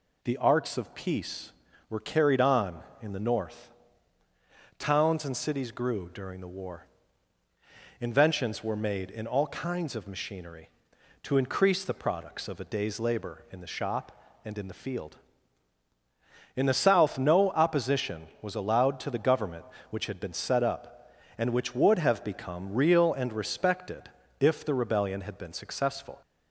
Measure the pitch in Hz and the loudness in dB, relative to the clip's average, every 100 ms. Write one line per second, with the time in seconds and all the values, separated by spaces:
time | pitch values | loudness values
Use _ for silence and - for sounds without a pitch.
0 | _ _ 120 127 120 156 156 - 107 - | _ _ -4 2 4 4 2 -6 -6 -8
1 | - 135 - - - _ _ _ _ 110 | -4 -4 -4 -12 -16 _ _ _ _ -8
2 | - 156 147 131 131 127 98 82 - - | 0 4 4 6 6 4 2 -6 -16 -12
3 | 107 98 110 120 87 - - _ _ _ | -8 -4 0 0 -2 -12 -20 _ _ _
4 | _ _ _ _ _ _ - _ - 147 | _ _ _ _ _ _ -20 _ 2 4
5 | 160 160 139 127 - 143 123 110 123 107 | 4 2 -4 -4 -4 -4 -4 -4 -2 -2
6 | 87 85 95 92 90 92 92 85 - _ | -6 -10 -10 -10 -10 -10 -10 -12 -16 _
7 | _ _ _ _ _ _ _ - - _ | _ _ _ _ _ _ _ -20 -20 _
8 | 120 117 156 156 117 107 110 107 107 101 | 0 4 4 2 -2 -2 -4 -2 -2 -2
9 | 92 110 113 127 147 - 165 175 156 113 | -4 -8 -2 0 0 -4 -4 -4 -4 -6
10 | 98 92 - 95 85 82 - _ _ _ | -8 -10 -8 -10 -10 -14 -18 _ _ _
11 | _ _ - 139 127 - 196 180 - - | _ _ 0 0 2 2 2 2 -4 -2
12 | 113 87 80 - - 92 92 107 107 101 | -2 -4 -8 -12 -10 -10 -6 -2 -2 -2
13 | 117 117 92 80 - 92 87 - 98 117 | -2 -2 -4 -12 -16 -14 -12 -6 -2 -2
14 | - - - _ 110 104 95 - 131 123 | -6 -20 -20 _ -8 -8 -8 -10 -6 -6
15 | 78 - _ _ _ _ _ _ _ _ | -8 -16 _ _ _ _ _ _ _ _
16 | _ _ _ - - - 135 127 190 190 | _ _ _ -20 -10 0 0 4 6 6
17 | 151 - 135 175 196 156 160 147 117 139 | 4 4 4 4 4 2 2 2 0 -2
18 | - 82 80 - 107 104 98 117 131 139 | -2 -8 -12 -12 -8 -4 2 4 4 0
19 | - 120 127 127 98 85 - - - 110 | -6 0 2 2 0 -6 -14 -20 -8 -6
20 | - 90 95 - - 123 120 85 - - | -6 -6 -6 -6 0 2 2 0 -8 -20
21 | - _ - - 120 120 - 120 175 208 | -20 _ -20 -4 0 0 -2 4 4 6
22 | 151 113 107 98 - 87 98 107 156 175 | 2 2 -4 -8 -8 -8 -4 0 4 6
23 | 170 135 123 107 101 - 180 180 - 78 | 4 0 -4 -4 -6 0 0 0 -6 -12
24 | - _ _ _ 143 156 - 131 110 110 | -12 _ _ _ 2 2 -2 -2 2 2
25 | 101 98 95 92 85 - - - 139 - | 2 -2 -6 -10 -12 -12 -12 -2 -2 -2
26 | - - _ _ _ | -14 -16 _ _ _